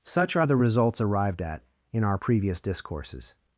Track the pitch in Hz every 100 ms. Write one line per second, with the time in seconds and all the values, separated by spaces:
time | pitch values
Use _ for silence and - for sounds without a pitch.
0 | - 175 180 175 156 131 120 113 117 -
1 | 107 101 101 90 82 78 _ _ _ 117
2 | 104 98 - 113 98 87 101 90 - 78
3 | - 65 - _ _